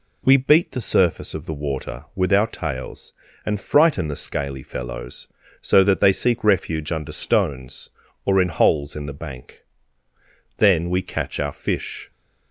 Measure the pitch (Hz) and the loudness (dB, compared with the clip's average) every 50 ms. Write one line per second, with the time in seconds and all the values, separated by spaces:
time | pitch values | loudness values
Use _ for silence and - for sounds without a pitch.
0 | _ _ _ _ - 131 135 135 135 - 151 165 - _ - 127 - - - 101 | _ _ _ _ 4 4 4 4 6 4 4 4 4 _ -8 -8 -6 2 4 4
1 | 92 82 - - 78 - - 80 76 - 78 71 73 71 69 64 - 64 60 60 | 4 4 2 -4 -10 -6 -6 -6 -6 -6 -6 -4 -2 -4 -4 -4 -4 -8 -8 -10
2 | - _ _ 92 92 87 98 98 110 - - - - 78 67 64 64 52 - - | -12 _ _ -2 0 2 2 2 2 -2 -4 -6 -4 -4 -4 -4 -6 -8 -10 -14
3 | - - _ _ _ _ _ _ _ 104 104 101 - - - 143 160 160 - - | -18 -20 _ _ _ _ _ _ _ -4 -4 -4 -4 0 2 4 4 4 2 -2
4 | 82 76 71 - - - - 78 71 69 67 67 64 _ - 65 62 62 60 60 | -4 -2 -4 -6 -8 -4 -4 -4 -4 -4 -6 -8 -10 _ -6 -6 -6 -6 -6 -8
5 | 60 64 - - - _ _ _ _ - _ _ - - - 98 95 101 95 - | -8 -10 -12 -14 -14 _ _ _ _ -20 _ _ -4 4 4 4 6 6 4 4
6 | 101 98 95 - - 123 117 - - 107 98 90 - - 82 78 76 - 85 80 | 4 2 2 2 0 0 0 2 4 2 2 2 0 -4 -4 -4 -2 -4 -4 -4
7 | 76 78 76 - - - 117 107 95 76 69 64 65 64 - - - - _ _ | -4 -6 -6 -6 0 2 2 2 2 0 -4 -8 -12 -14 -14 -14 -16 -16 _ _
8 | _ _ _ _ _ - 95 95 90 87 - - 117 98 82 73 71 71 - 76 | _ _ _ _ _ 0 2 2 2 0 2 4 4 4 4 2 -4 -8 -8 -8
9 | 73 71 71 76 82 76 65 62 - - - _ _ _ _ _ _ _ _ _ | -8 -8 -8 -8 -8 -10 -10 -12 -14 -18 -20 _ _ _ _ _ _ _ _ _
10 | _ _ _ _ _ _ _ _ _ _ _ - 107 101 90 80 85 87 90 92 | _ _ _ _ _ _ _ _ _ _ _ 2 4 4 4 4 2 0 0 -2
11 | 92 - - - 71 - - - 71 71 - - - - 90 - - - - - | -2 -2 -4 -4 -4 -4 -4 -4 -4 -4 -4 -4 -2 -2 -2 -2 -4 -10 -12 -14
12 | - _ _ _ _ _ _ _ _ _ | -16 _ _ _ _ _ _ _ _ _